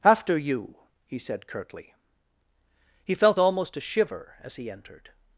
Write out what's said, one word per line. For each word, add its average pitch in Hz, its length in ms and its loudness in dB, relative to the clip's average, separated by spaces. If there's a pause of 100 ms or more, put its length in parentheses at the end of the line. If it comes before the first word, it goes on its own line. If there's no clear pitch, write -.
"After 202 340 6
you," 139 380 -4 (300)
he 127 140 -12
said - 280 -6
curtly. - 460 -14 (1080)
He 185 120 -4
felt 214 240 4
almost 185 400 0
a 143 40 -8
shiver - 600 -4
as - 140 -6
he 117 160 -10
entered. 92 400 -18 (260)